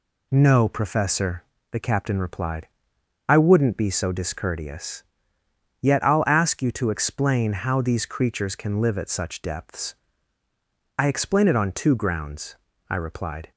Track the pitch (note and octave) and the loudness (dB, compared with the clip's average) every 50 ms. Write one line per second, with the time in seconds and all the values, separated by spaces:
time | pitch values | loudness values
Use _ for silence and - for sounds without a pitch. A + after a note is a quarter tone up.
0 | _ _ _ _ _ _ C3+ C3+ C#3+ C#3 C3 B2 A2+ G#2 - - A2 - - A2+ | _ _ _ _ _ _ 4 4 6 6 6 6 4 2 0 -4 -6 -2 -2 -2
1 | G2+ F#2 - - G2+ F#2 F2 F2 _ _ _ _ _ _ - A2+ - - A2+ G2 | -2 0 -2 -2 -2 -2 -4 -6 _ _ _ _ _ _ -8 -6 -2 0 -2 0
2 | - - G#2 F#2+ F#2 F2 - - F#2 E2 D#2+ D#2+ - _ _ _ _ _ _ _ | 0 -2 -2 -2 -2 -4 -4 -6 -4 -4 -4 -8 -10 _ _ _ _ _ _ _
3 | _ _ _ _ _ - C#3+ D#3 D#3 E3 F#3 E3 C#3 B2 G2 - A2 G2 - - | _ _ _ _ _ 4 4 6 8 8 6 6 6 2 2 0 -2 -2 0 -2
4 | - F#2 F2+ F#2 F2+ - - - - F#2 E2+ E2 D#2 C#2+ C#2+ E2 - - - - | -2 -2 -2 -2 -6 -6 -6 -4 -4 -4 -4 -4 -8 -10 -10 -12 -12 -14 -14 -14
5 | _ _ _ _ _ _ _ _ _ _ _ _ _ _ _ _ - C3+ C#3 C3+ | _ _ _ _ _ _ _ _ _ _ _ _ _ _ _ _ 2 2 2 4
6 | - C3+ D3 D#3 - - D3 D#3 E3+ D#3+ - - C3 B2 - - B2+ A2 G#2+ - | 4 2 2 2 2 2 2 2 2 0 -2 -2 -2 -4 -2 0 -2 -2 0 -2
7 | - - - - C#3 C#3 C3 B2 A2+ G#2+ G2+ F2+ F#2+ C3 C3 C3+ B2 B2 A#2+ A2+ | -4 -6 -2 0 0 2 2 2 0 0 -2 -2 -2 0 0 0 2 2 0 0
8 | - _ - - B2+ A#2+ - - G2+ F#2+ - - - G#2 G2+ G#2 A#2 A#2 G#2 G2 | -2 _ -2 -2 -2 -2 0 -2 -4 -4 -4 -6 -6 -4 -2 0 0 0 0 -2
9 | E2+ - - - F2 D#2+ - - - F2 D#2 D#2+ - _ - - - - - _ | -6 -6 -6 -6 -6 -6 -8 -8 -8 -6 -8 -8 -10 _ -12 -12 -12 -12 -12 _
10 | _ _ _ _ _ _ _ _ _ _ _ _ _ _ _ _ _ _ _ - | _ _ _ _ _ _ _ _ _ _ _ _ _ _ _ _ _ _ _ -2
11 | C3+ C#3+ C3+ - - - G3 G3 G#3 G3 C#3 A2+ G2+ F#2+ F2+ - - D3+ C#3 G#2+ | -2 -2 -2 -2 -4 -2 0 2 4 4 2 2 0 -2 -4 0 0 0 2 2
12 | G#2+ F#2 F2 D#2+ D2+ D2 D2 D2 - - - _ _ _ _ _ _ _ - F#2 | 0 -2 -2 -4 -6 -10 -12 -12 -14 -16 -18 _ _ _ _ _ _ _ -6 -6
13 | E2 E2 _ - F#2+ E2 D2+ D#2 D#2 - _ | -6 -8 _ -8 -8 -8 -8 -10 -14 -16 _